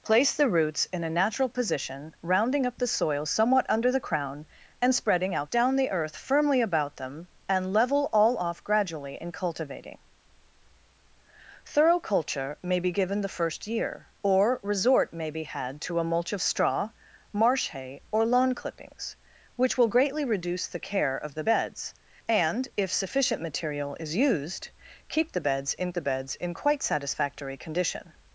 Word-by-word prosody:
Place 235 +5 +5
the 295 -3 +4
roots 155 -5 +2
in 180 -2 -4
a 165 - -2
natural 210 +10 +2
position, 155 - -3
rounding 225 +10 +2
up 250 0 -4
the 245 - +1
soil 150 -9 0
somewhat 245 - +3
under 235 +3 +3
the 265 - +2
crown 150 - -4 0.3
and 250 +1 +4
spreading 185 -3 +1
out 145 0 -3
down 245 +2 +3
the 270 -1 +2
earth 155 -5 -2
firmly 280 - +2
about 160 -10 0
them 145 +7 -9 0.2
and 185 0 +1
level 275 +6 +3
all 220 +3 +5
off 170 -1 -3
gradually 165 -10 -1
in 175 +1 -7
cultivating. 165 -5 -6 1.7
Thorough 330 +4 +5
culture 150 - -2
may 180 0 +1
be 180 0 0
given 200 +1 0
the 195 -1 -5
first 165 +2 -2
year, 230 +1 -3 0.2
or 200 +5 +3
resort 205 +4 +3
may 160 -2 -5
be 160 +1 -5
had 135 -1 -6
to 170 0 -2
a 165 - 0
mulch 170 +1 -1
of 205 -3 -3
straw, 205 - +1 0.4
marsh 235 +5 +3
hay, 135 -1 -10
or 220 +1 +4
lawn 250 +2 +3
clippings, - - -9 0.4
which 255 +1 +2
will 240 -2 +5
greatly 275 +6 +3
reduce 180 -7 -2
the 175 - -6
care 150 -10 -1
of 150 -2 -8
the 155 - -4
beds, 225 +8 0 0.3
and 225 +4 +2
if 195 -3 0
sufficient 250 +5 +1
material 145 -3 -4
is 160 -1 -5
used, 190 - 0 0.4
keep 315 +1 0
the 180 -5 -2
beds 135 0 +1
in 180 0 -3
the 175 -5 -4
beds 130 0 -2
in 175 0 -5
quite 290 - 0
satisfactory 140 -1 -2
condition. 170 +4 -3
185 Hz, 165 wpm, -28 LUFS, 155-240 Hz, 1.7 s, Place